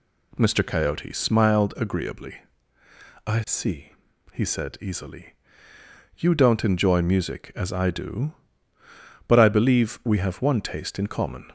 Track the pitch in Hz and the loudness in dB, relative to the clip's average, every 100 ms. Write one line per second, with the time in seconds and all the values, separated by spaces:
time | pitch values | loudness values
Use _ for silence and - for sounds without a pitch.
0 | _ _ _ - 107 - - 82 76 76 | _ _ _ 0 0 2 -2 0 -2 -2
1 | - - - 110 110 107 101 - 107 90 | -8 -8 0 2 4 4 0 -2 -4 -4
2 | 53 - - - _ _ _ _ _ - | -4 -8 -14 -16 _ _ _ _ _ -20
3 | - - - 110 104 - 117 76 - _ | -20 -10 -4 -2 -2 -4 -4 -6 -12 _
4 | _ _ _ - 101 - 71 - 98 87 | _ _ _ -6 -4 -4 -6 -8 -8 -8
5 | 71 - - _ _ _ - - - - | -10 -16 -20 _ _ _ -20 -20 -20 -20
6 | _ _ 170 160 127 113 107 90 95 90 | _ _ 0 4 4 4 0 2 2 2
7 | 85 95 82 67 - - 95 92 92 90 | 4 2 0 -10 -12 -8 -6 -2 -2 -2
8 | - 101 151 _ _ _ _ _ - - | -8 -6 -6 _ _ _ _ _ -20 -20
9 | - - - 120 110 104 123 127 113 - | -20 -20 4 6 6 4 4 2 0 -4
10 | 117 104 95 - 139 123 - 78 - - | -2 0 0 -2 -2 -2 -4 -8 -8 -6
11 | 101 - 80 64 - | -6 -4 -6 -6 -14